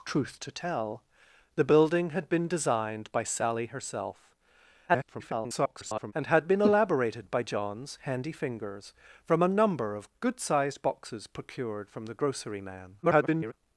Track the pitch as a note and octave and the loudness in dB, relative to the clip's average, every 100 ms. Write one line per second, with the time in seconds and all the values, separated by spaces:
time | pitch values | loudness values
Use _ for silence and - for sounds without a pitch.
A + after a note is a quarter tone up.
0 | - D#3 A#2+ - - - F3 D3 A2 A2+ | -2 -2 -2 -8 -14 -8 -4 -4 -4 -6
1 | _ _ - _ _ - C#3 D3+ D#3 F3 | _ _ -20 _ _ -2 6 8 8 4
2 | F3 D#3+ D3+ E3+ E3+ E3+ D3+ A2+ G#2+ A2 | 0 -4 0 0 0 0 2 0 0 -6
3 | G#2+ A#2+ A2 - A#2 A2+ A#2 C3+ - A2+ | -4 -2 -2 0 0 0 -4 -8 -8 -8
4 | G2 - _ _ _ _ _ _ - F3 | -8 -10 _ _ _ _ _ _ 0 0
5 | - - - A2+ A2 - C#3 - - A2 | 0 -12 -6 -6 -4 -2 -2 -2 -8 -6
6 | A2 D3+ G2+ D#3+ D#3+ G3 G#3 G#3 A3 D3 | -4 -6 2 2 4 4 6 4 4 2
7 | A#2 A#2 G#2 B2+ A2+ A2+ G2+ G#2 C#3 - | 0 -2 -4 -2 -2 -2 -4 -6 -12 -10
8 | - B2+ B2+ B2+ D3 A2+ G#2 G2+ - _ | -6 -4 -6 -6 -6 -6 -8 -10 -16 _
9 | - - - E3 F3+ G3 A3 D3+ G#2+ G#2 | -20 -20 0 4 4 4 2 2 -4 -6
10 | - _ B3 B3 - D3 C#3+ - C3+ - | -10 _ -4 -4 0 2 0 -2 -4 -4
11 | - A2 - - - - A#2+ G#2 G2+ B2+ | -10 -12 -12 -16 -14 -8 -6 -6 -10 -12
12 | A2 A2+ D3 C3 A#2+ G2+ G2 F#2+ F#2 G2 | -12 -2 -2 -2 -8 -8 -10 -14 -18 0
13 | E3 D#3 D3+ D#3+ A2+ - _ | 6 6 6 0 -2 -10 _